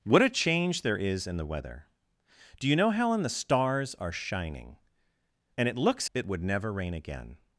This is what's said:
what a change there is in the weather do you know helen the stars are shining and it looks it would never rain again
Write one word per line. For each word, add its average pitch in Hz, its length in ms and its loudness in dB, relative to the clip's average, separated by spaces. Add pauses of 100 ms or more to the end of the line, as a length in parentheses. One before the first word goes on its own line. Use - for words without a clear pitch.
what 131 180 8
a 262 80 6
change 175 520 0
there 107 160 0
is 95 300 -2
in 87 100 -4
the 82 80 -2
weather 73 400 -8 (720)
do 135 80 -2
you 147 80 6
know 202 160 4
helen 226 320 0
the 147 60 0
stars 131 680 0
are 87 160 -4
shining 73 640 -6 (800)
and 120 120 2
it 120 80 -2
looks 214 360 2
it 117 140 -2
would 90 160 -2
never 101 280 0
rain 90 220 -4
again 67 440 -10 (200)